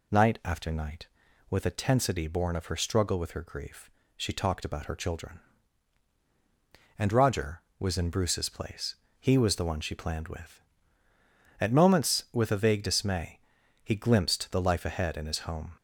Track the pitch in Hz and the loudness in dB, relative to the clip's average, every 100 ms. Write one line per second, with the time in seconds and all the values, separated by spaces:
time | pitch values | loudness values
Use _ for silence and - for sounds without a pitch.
0 | _ 104 113 110 - 82 82 80 76 78 | _ 6 6 4 -4 -6 -4 -4 -6 -10
1 | - _ _ _ _ 98 90 - - 127 | -18 _ _ _ _ -2 -2 -2 0 2
2 | - 90 78 87 87 85 - 82 - 113 | 2 -2 -2 -2 -2 -4 -4 -6 0 2
3 | 101 95 82 - - 71 - - - _ | 2 0 -2 -6 -10 -12 -12 -16 -20 _
4 | _ - - - 98 90 82 76 69 76 | _ -10 -8 -2 -2 -2 -6 -8 -6 -6
5 | 90 82 - 85 _ _ _ _ _ _ | -4 -4 -8 -16 _ _ _ _ _ _
6 | _ _ _ _ _ _ _ - _ - | _ _ _ _ _ _ _ -20 _ -2
7 | 104 117 135 107 71 85 _ _ 95 90 | 2 4 4 2 -6 -12 _ _ -2 0
8 | 87 98 87 - - - - - - - | 0 0 -2 -2 -6 -8 -10 -8 -10 -10
9 | _ _ - 131 110 - 85 78 - - | _ _ 4 4 4 2 -2 -2 -6 -6
10 | 87 80 82 76 82 - _ _ _ _ | -6 -6 -6 -12 -14 -20 _ _ _ _
11 | _ _ _ _ _ _ 107 131 185 185 | _ _ _ _ _ _ 2 6 6 6
12 | - - - 120 110 104 110 104 98 - | 2 -2 -2 -2 0 2 2 2 0 -2
13 | 101 92 78 - _ _ _ _ - 104 | 0 -4 -6 -14 _ _ _ _ -4 -2
14 | 120 113 87 - - 92 90 85 85 - | 4 4 4 -4 -2 0 2 0 -2 -4
15 | 87 - 78 76 - 80 82 - | -4 -4 -6 -6 -6 -8 -10 -14